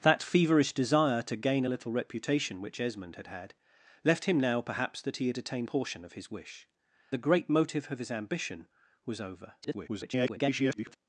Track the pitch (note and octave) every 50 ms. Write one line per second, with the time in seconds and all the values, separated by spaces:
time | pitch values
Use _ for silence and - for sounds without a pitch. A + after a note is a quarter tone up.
0 | - D#3+ D3+ - - - - F3+ E3+ D3+ D#3+ D3+ C3+ - - C#3 B2+ A2+ C#3+ D3+
1 | D#3 C#3+ A#2+ A#2 A#2+ - B2 G#2+ A2 C3+ C3+ C#3 B2+ B2 B2+ B2 - A#2 A2+ B2
2 | - _ - A2+ - - C#3+ D3 C#3+ - G2+ F#2 G2 A2+ - - A#2+ A#2+ A2 G#2
3 | F#2 F2 E2+ - G2 - G2+ F2+ F#2 G2 - _ _ _ _ _ _ - - _
4 | _ D3+ E3 D#3+ - G3 F#3 D3 C3 B2 A#2+ A#2+ A#2 - G#2+ A#2+ B2+ - - -
5 | - C#3 C3 - C3 B2 A#2+ B2+ - - C3+ B2 A#2+ A2+ - C#3 B2+ - - -
6 | F2 E2+ - G2+ F#2 - G#2+ F#2+ D2+ - - - - _ _ _ _ _ _ _
7 | _ _ - B2 A#2 C#3+ F3 F3+ - - D3+ D#3 D#3+ C#3 - D3+ C#3 - C#3+ B2
8 | A#2+ - A#2+ A2 G#2+ G#2+ F3 E3+ - - F#2 E2 E2+ _ _ _ _ _ _ _
9 | _ C3 A2 G2+ G#2 F#2 F#2 - - - - _ - C#3 D#3 G#2 - - A#2+ G2
10 | - - - B2+ B2 A#2 G2+ A#2 C#3 C#3 C3 C3 C3+ C3 - - G#2+ - - _
11 | _